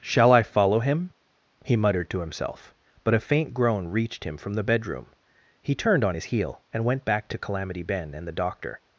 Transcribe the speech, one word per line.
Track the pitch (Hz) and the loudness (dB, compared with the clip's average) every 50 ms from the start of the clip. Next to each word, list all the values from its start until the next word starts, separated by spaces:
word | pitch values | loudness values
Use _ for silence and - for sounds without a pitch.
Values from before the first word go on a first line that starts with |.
| - | -6
"Shall | - - - 117 123 123 | 0 4 6 8 8 8
I | 120 110 | 6 6
follow | - - 104 101 95 104 113 | 4 2 2 4 4 2 2
him?" | 113 135 147 165 180 180 _ _ _ _ _ _ _ _ _ _ - | 2 0 0 -2 -4 -6 _ _ _ _ _ _ _ _ _ _ -2
he | - 123 | 0 2
muttered | 110 107 104 95 90 87 _ | 2 4 2 2 0 -2 _
to | - 92 | -4 -6
himself, | 85 80 - - - - - - - - _ _ _ _ _ _ _ | -6 -6 -6 -6 -8 -8 -8 -12 -20 -20 _ _ _ _ _ _ _
but | 110 113 | 2 2
a | 110 | 2
faint | - - 147 151 160 - 123 | 2 0 0 0 0 -2 -2
groan | 127 120 117 110 98 90 | 0 0 2 0 0 -4
reached | 85 92 110 113 113 - - - | -2 -2 -2 -2 -2 -6 -8 -8
him | - 78 | -8 -8
from | 78 - 104 101 | -8 -8 -6 -4
the | 107 101 | -2 0
bedroom. | 107 113 113 110 95 71 64 - - _ _ _ _ _ _ _ _ _ _ | 2 0 0 0 -4 -8 -8 -10 -16 _ _ _ _ _ _ _ _ _ _
He | _ - 139 | _ -4 -4
turned | - - 233 202 147 110 | 0 2 2 2 4 2
on | 95 87 | 0 0
his | 85 - | -4 -6
heel | - 123 110 90 69 - - _ _ | -2 -2 -2 -2 -2 -6 -12 _ _
and | - 113 113 | -6 -2 0
went | 120 131 131 _ | 0 -2 -2 _
back | - 104 107 - | -2 -2 -2 -4
to | _ - | _ -12
Calamity | - - - 101 95 95 95 90 92 82 | -10 -6 -6 -4 -4 -4 -6 -6 -8 -4
Ben | - 98 92 82 76 71 | -4 -4 -4 -4 -8 -10
and | 76 85 | -10 -10
the | 85 | -8
doctor. | 82 92 90 90 90 _ - - 57 - _ _ _ | -4 -4 -4 -4 -4 _ -12 -12 -12 -14 _ _ _